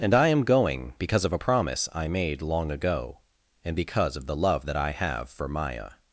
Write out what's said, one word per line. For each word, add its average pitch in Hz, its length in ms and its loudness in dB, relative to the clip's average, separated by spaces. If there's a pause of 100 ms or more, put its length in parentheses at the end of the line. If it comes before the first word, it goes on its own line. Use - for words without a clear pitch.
And 104 120 4
I 147 140 6
am 151 120 4
going 82 560 2
because 95 280 2
of 85 80 2
a 87 40 0
promise 87 580 0
I 80 140 -4
made 80 340 -2
long 80 300 -2
ago, 71 480 -4 (460)
and 82 100 -4
because 82 400 0
of 67 120 -10
the 73 100 -2
love 78 300 2
that 73 100 -4
I 73 160 0
have 65 360 -4
for 69 200 -8
Maya. 64 500 -6 (140)